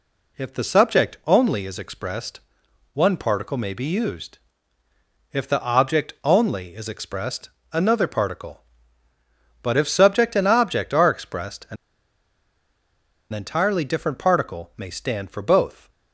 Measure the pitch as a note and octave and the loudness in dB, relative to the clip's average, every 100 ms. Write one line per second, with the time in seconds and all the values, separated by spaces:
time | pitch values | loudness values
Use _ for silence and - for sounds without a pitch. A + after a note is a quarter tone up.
0 | _ _ _ - C3 - - F#3+ A3+ E3+ | _ _ _ -12 -10 -6 2 4 6 4
1 | A2+ - - G3+ B3 A2 F#2+ F#2 F2+ - | 0 -4 4 4 4 0 -4 -10 -12 -10
2 | F#2 G#2 - - _ _ _ _ _ C3+ | -8 -6 -8 -16 _ _ _ _ _ 0
3 | F#3 F#3 A#2 G2+ - B2+ G2+ G2 C#3+ F#3+ | 0 2 0 -2 -2 -4 -4 -4 -4 -2
4 | A3+ E2+ - - _ _ _ _ _ _ | -4 -6 -14 -20 _ _ _ _ _ _
5 | _ _ _ C#3 - C#3 B2+ B2 C3+ D#3 | _ _ _ -8 -2 -2 2 2 4 0
6 | - - C#3+ F#3+ A#3 G2+ F2+ F#2 A2 G#2 | -2 -6 2 4 2 -4 -6 -12 -10 -10
7 | - F#2+ A2 - - _ _ D#3+ G3 A3+ | -8 -6 -6 -8 -16 _ _ -2 0 2
8 | F#3 - G2+ F2+ E2 D2 _ _ _ _ | 0 0 -2 -4 -12 -16 _ _ _ _
9 | _ _ _ _ _ _ B2 B2 D3+ - | _ _ _ _ _ _ -2 0 0 4
10 | G3 F#3+ A#3 G#3 F#3+ G3 A3 A#2 - D3 | 6 6 0 0 2 2 2 -2 -2 2
11 | E3+ - - F2+ F#2+ - - A2 _ _ | 2 2 -8 -8 -8 -12 -16 -18 _ _
12 | _ _ _ _ _ _ _ _ _ _ | _ _ _ _ _ _ _ _ _ _
13 | _ _ _ G#2+ F#2+ D#3+ G3 F#3+ C#3 D#3+ | _ _ _ -10 -6 -2 0 0 -2 -4
14 | D#3+ C3 F#3 F3 - F2 E2+ - F#2+ - | -4 0 2 2 0 -10 -12 -12 -12 -8
15 | - G#2+ G2 - G2 F#3 D2+ - _ _ | -4 -4 -6 -8 2 4 2 -8 _ _
16 | _ | _